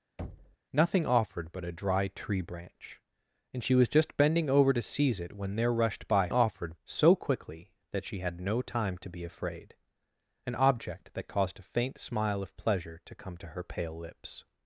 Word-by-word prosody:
Nothing 165 +4 +3
offered 95 -9 +1
but 95 -1 -8
a 85 - -5
dry 95 +2 0
tree 95 0 -3
branch, 85 0 -13 0.5
and 125 -2 -6
she 130 - +3
was 125 -2 +7
just 155 +1 +3
bending 155 +2 +4
over 135 0 +6
to 120 -2 -1
seize 130 -5 +1
it 85 - -7
when 100 0 -6
there 120 +1 +2
rushed 115 -2 0
by 100 -3 +4
offered, 110 -9 +1
so - - +6
quickly 80 +3 -5 0.2
that - - -3
she 100 - -6
had 90 -1 -4
no 105 +7 0
time 110 -7 -2
to 95 - -10
be 85 0 -9
afraid, 85 - -8 0.7
an 125 - -3
object 135 -2 +1
that - - -7
caused 95 -1 -1
a - - -16
faint 120 +7 -2
smile 105 -4 -2
of 95 0 -12
pleasure 85 -6 -2
to - - -14
come 90 -2 -11
to 85 - -12
her 90 +3 -8
pale 85 -2 -6
lips. 85 0 -11
100 Hz, 190 wpm, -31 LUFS, 90-120 Hz, 0.7 s, was